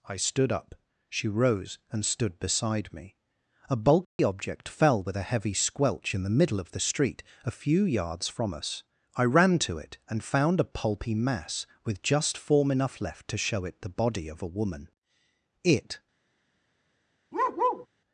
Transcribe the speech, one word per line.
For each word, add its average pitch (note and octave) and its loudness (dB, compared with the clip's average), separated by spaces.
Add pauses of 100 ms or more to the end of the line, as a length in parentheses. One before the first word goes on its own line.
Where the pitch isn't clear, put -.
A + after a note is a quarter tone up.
I G2+ -8
stood C3 0
up; - -4 (340)
she - -4
rose, G#2+ 0 (140)
and G#2+ -4
stood - -2
beside G#2+ -2
me. E2+ -16 (540)
A C3+ 0
bulky C#3+ 2
object G2 -2
fell B2+ 4
with F#2 -4
a G2 -2
heavy G#2+ -2
squelch - -2
in F#2+ 0
the F#2+ -2
middle A#2 2
of F2+ -10
the G2+ -8
street, - -2 (220)
a A#2+ 0
few E3+ 2
yards F2 -2
from G#2+ -4
us. - -8 (320)
I B2 2
ran E3 6
to E2+ -2
it, - -12 (120)
and A2 -2
found D#3 2
a - -2
pulpy A2 -2
mass, A2+ -4 (180)
with A2 -4
just - 0
form C#3+ 2
enough C3+ -2
left - -8
to A2 -4
show G2+ -2
it - -10
the - -8
body G#2+ -2
of D#2 -10
a E2+ -8
woman. F2 -4 (760)
It - 0 (2250)